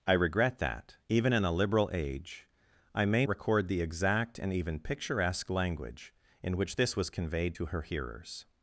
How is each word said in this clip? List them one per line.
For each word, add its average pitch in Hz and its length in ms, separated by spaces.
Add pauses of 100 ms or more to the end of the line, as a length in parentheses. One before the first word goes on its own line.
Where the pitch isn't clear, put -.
I 95 60
regret 92 440
that, 58 380 (140)
even 117 220
in 110 140
a 87 60
liberal 101 420
age, 71 540 (480)
I 104 100
may 110 220
record 104 420
the 87 140
exact 95 560
and 95 120
even 82 280
picturesque 92 720
language 82 640 (260)
in 90 160
which 92 200
this 123 200
was 95 140
conveyed 85 440
to 85 120
her 82 160
hearers. 62 640 (160)